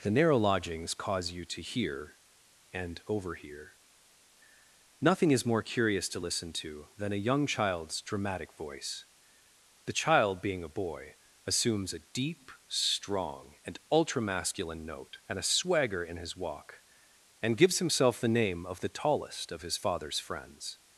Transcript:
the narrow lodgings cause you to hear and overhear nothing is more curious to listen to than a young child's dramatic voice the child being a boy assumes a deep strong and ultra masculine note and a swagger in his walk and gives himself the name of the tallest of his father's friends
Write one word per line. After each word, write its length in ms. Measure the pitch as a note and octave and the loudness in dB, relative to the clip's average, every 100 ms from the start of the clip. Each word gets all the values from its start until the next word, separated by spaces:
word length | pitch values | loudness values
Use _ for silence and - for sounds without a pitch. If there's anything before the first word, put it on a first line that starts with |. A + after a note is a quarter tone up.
the 80 | G2+ | 4
narrow 280 | A2+ E3 C3+ | 4 6 6
lodgings 580 | G#2 F#2+ E2+ D#2+ E2+ | 6 4 0 -6 -6
cause 340 | - - F#2+ F2 | -6 -2 -2 -2
you 160 | F2 | -8
to 160 | E2+ - | -8 -10
hear 560 | - B2+ F2+ C#2 D2 - - _ _ _ _ | -6 -2 -2 -4 -10 -18 -20 _ _ _ _
and 260 | F#2 F2+ E2+ - | -8 -6 -8 -4
overhear 680 | G#2+ F2+ D#2+ D2 D2 D#2 - _ _ _ _ _ _ - - - _ _ _ | -4 -4 -10 -12 -16 -18 -20 _ _ _ _ _ _ -20 -20 -20 _ _ _
nothing 300 | D3+ F#3 E3+ | 4 6 6
is 160 | B2+ | 6
more 160 | A#2 A2+ | 4 0
curious 480 | - - A2+ F#2+ - | 0 2 4 4 0
to 100 | G2+ | -4
listen 360 | F2 - F2 | -4 -4 -6
to 340 | E2 D#2+ D2+ D2+ - | -8 -8 -12 -16 -8
than 140 | G2+ | -4
a 160 | G2+ G#2 | -2 0
young 200 | C#3 C#3+ | 2 0
child's 540 | - G#2 F2 D#2+ - | 2 2 0 -4 -8
dramatic 520 | - G#2 G2+ F2+ D2+ | -4 -4 -2 -4 -8
voice 540 | - D2+ C#2 - - - _ _ _ _ _ _ _ - | -10 -10 -8 -10 -10 -14 _ _ _ _ _ _ _ -6
the 60 | |
child 480 | - - D#3 G#2+ F#2 | -2 4 6 6 2
being 220 | G2+ F#2 | -2 -4
a 60 | E2 | -6
boy 480 | G#2 F2+ C#2+ C#2 - _ _ | -4 -4 -6 -12 -20 _ _
assumes 480 | - - B2 G#2 F#2+ | -2 0 2 0 -2
a 140 | E2 - | -8 -8
deep 460 | - C#3 E3+ - - _ | -4 -4 -6 -16 -20 _
strong 880 | - - - - G2 E2 C#2 C#2 D2+ | -2 0 -2 -2 -2 -2 -6 -16 -14
and 160 | - F2 - | -12 -12 2
ultra 320 | D#3 D#3+ C3 | 4 4 0
masculine 600 | G#2 F#2 F2 - E2 E2 | 0 0 -2 -4 -6 -6
note 340 | D#2+ C#2 C2 - - | -8 -10 -12 -18 -8
and 80 | F#2+ | -4
a 140 | - | 0
swagger 540 | - F3+ E3 B2+ F#2+ | 0 2 2 2 -2
in 120 | E2+ E2+ | -4 -6
his 200 | F2 - | -8 -6
walk 440 | F2 C#2+ - - - - _ _ _ _ | -6 -8 -14 -20 -20 -20 _ _ _ _
and 140 | A2 A2+ | 0 6
gives 220 | F#3 - | 6 6
himself 420 | E3+ - B2+ A2+ | 0 6 4 6
the 80 | A#2+ | 2
name 360 | A#2 G#2+ F2 F2+ | 4 4 0 -6
of 120 | F#2 | -6
the 160 | G2 | -6
tallest 560 | - D3+ B2 - - - | -2 0 0 -2 -10 -10
of 120 | E2+ | -10
his 140 | F2 - | -6 -2
father's 440 | G2+ E2+ D2+ - | -2 -2 -4 -8
friends 580 | - E2+ C2+ D2 - - _ | -6 -8 -8 -14 -14 -14 _